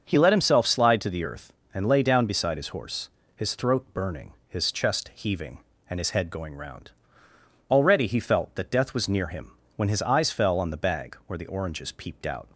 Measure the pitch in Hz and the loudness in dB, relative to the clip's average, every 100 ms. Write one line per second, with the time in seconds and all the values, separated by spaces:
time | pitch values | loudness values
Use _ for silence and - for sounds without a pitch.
0 | - 143 170 208 - 139 - - 117 117 | 2 4 6 4 4 4 4 4 4 4
1 | 104 87 78 55 - _ _ 95 101 139 | 0 -4 -6 -8 -18 _ _ -4 2 2
2 | 131 127 110 98 85 76 71 80 53 - | 4 2 2 0 -2 -4 -6 -10 -10 -12
3 | - _ _ _ 107 - 123 131 131 - | -12 _ _ _ -6 -2 0 0 -2 -4
4 | 95 76 50 - _ 92 - - 113 - | -4 -6 -12 -20 _ -4 -4 0 -2 -2
5 | - - 110 92 73 64 _ _ _ 90 | -8 -8 -4 -4 -6 -12 _ _ _ -4
6 | 85 104 82 82 78 71 71 64 - _ | -2 -2 -2 -8 -10 -10 -12 -14 -20 _
7 | _ _ _ _ _ _ _ 135 147 196 | _ _ _ _ _ _ _ 4 6 4
8 | 113 120 - 101 - - 90 123 135 123 | 2 -2 2 0 0 -8 0 0 0 -2
9 | 101 98 85 80 - _ _ - 104 107 | 0 0 -2 -8 -12 _ _ -2 0 0
10 | - 139 165 - 101 90 90 78 92 80 | 2 0 0 0 2 2 -2 -2 -2 -2
11 | 64 - - 90 - 95 95 80 67 - | -8 -18 -10 -10 -6 -6 -4 -6 -12 -10
12 | - - 76 64 50 | -12 -8 -8 -8 -10